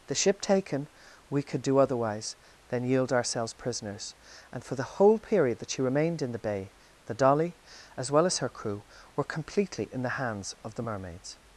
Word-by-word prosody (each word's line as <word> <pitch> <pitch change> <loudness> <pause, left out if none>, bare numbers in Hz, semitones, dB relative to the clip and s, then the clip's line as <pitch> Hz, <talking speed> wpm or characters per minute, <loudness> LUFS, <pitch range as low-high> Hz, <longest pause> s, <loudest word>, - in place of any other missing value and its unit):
The 140 - -4
ship 195 +5 +4
taken, 185 -8 +1 0.4
we 140 +1 0
could 145 0 -5
do 135 +2 +2
otherwise 115 -5 +2 0.3
than 125 0 -2
yield 130 +1 +2
ourselves 120 -2 +1
prisoners, 110 -5 -6 0.4
and - - -10
for - - -6
the - - -3
whole 210 +3 +6
period 170 - +2
that - - -12
she 140 - -2
remained 150 +5 +1
in 135 -3 -2
the 115 - -6
bay, 100 -3 -5 0.3
the - - -6
Dolly, 145 +6 +4 0.4
as 130 +1 -4
well 155 +4 +7
as 185 - +3
her 130 -5 -3
crew, 105 -4 -7 0.3
were 145 - 0
completely 160 +8 -3
in 130 - -5
the 125 - -2
hands 115 -8 -4
of 110 -2 -11
the 125 - -5
mermaids. 95 -7 -8
130 Hz, 190 wpm, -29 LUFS, 115-150 Hz, 0.4 s, well